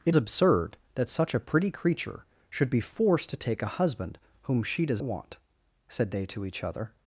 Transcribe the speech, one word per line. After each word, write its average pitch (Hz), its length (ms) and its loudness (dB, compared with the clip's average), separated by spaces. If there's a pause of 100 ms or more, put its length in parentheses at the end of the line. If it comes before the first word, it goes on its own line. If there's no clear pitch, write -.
'It 170 100 4
absurd 113 600 4 (180)
that 127 140 0
such - 240 0
a 113 80 0
pretty 180 300 2
creature - 540 -4 (260)
should 127 200 0
be 120 100 2
forced 190 480 0
to - 80 -8
take - 260 -4
a 110 40 -4
husband 110 520 -2 (240)
whom 123 200 0
she - 220 -2
does 127 180 -2
want,' 107 340 -8 (520)
said 107 220 -2
they 98 160 -4
to 101 180 -8
each 95 180 -8
other. 92 300 -6 (220)